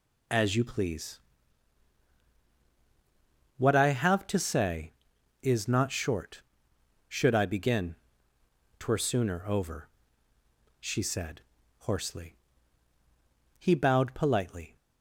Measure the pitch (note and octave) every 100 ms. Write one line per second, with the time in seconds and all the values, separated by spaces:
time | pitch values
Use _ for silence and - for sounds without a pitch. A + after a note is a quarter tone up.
0 | _ _ _ A#2 G#2+ G#2+ A2+ - F2+ D#2+
1 | - - _ _ _ _ _ _ _ _
2 | _ _ _ _ _ _ _ _ _ _
3 | _ _ _ _ _ - C3 C#3+ C#3+ C3
4 | E3+ F#3+ - F#3+ - D3 F#2+ D#2+ D#2 _
5 | _ _ _ _ C3+ A#2+ G#2 B2 C3+ -
6 | - G#2 - - _ _ _ _ _ _
7 | _ - C3+ A2+ G2 G2+ B2 A#2 F2 E2
8 | _ _ _ _ _ _ _ _ - G#2+
9 | - B2+ A2 F2 G2 G#2 E2 D2+ - _
10 | _ _ _ _ _ _ _ _ - -
11 | G2 - D#2 D2+ _ _ _ _ - F#2+
12 | - F#2 E2 _ _ _ _ _ _ _
13 | _ _ _ _ _ _ - D#3+ C#3 C3
14 | C3 - D3+ A2+ F2+ F2 E2 _ _ _